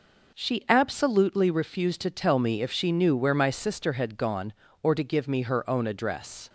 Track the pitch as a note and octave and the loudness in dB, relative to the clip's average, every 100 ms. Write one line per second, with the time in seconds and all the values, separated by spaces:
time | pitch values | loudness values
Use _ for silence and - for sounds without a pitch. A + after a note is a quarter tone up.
0 | _ _ _ - - A#3+ - B3 C4+ - | _ _ _ -12 -6 -6 4 4 4 0
1 | C#4+ G#3 G3 G3 F#3 D#3+ D3+ - F3+ E3+ | 2 4 2 2 2 2 -4 -2 -2 -2
2 | F#3 - F#3+ C3+ A#2 A2 B2+ - F3+ E3+ | -6 -2 2 4 2 0 -2 -2 0 2
3 | F3+ C3 C3+ C#3+ C#3 - G#3+ - E3+ B2+ | 4 4 2 2 0 0 -6 -4 -4 -2
4 | A#2+ G#2+ A2+ G2+ G2+ - _ _ D#3 D3+ | -4 -2 -4 -4 -6 -12 _ _ 0 0
5 | C3+ D3+ C3+ C3 A#2+ B2 - B2+ A2+ G2 | 0 -2 0 -2 0 -2 0 -2 -2 -2
6 | A2 E2+ - - - | -4 -6 -10 -18 -18